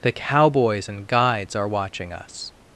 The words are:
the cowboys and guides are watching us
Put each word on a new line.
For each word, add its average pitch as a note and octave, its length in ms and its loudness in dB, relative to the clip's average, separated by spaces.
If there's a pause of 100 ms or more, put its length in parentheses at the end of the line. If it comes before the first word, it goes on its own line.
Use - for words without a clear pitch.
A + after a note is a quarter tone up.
the B2 100 2
cowboys C3+ 760 2
and G2+ 160 -10
guides A#2+ 500 0
are G#2 120 0
watching G2 440 -6
us - 400 -14 (240)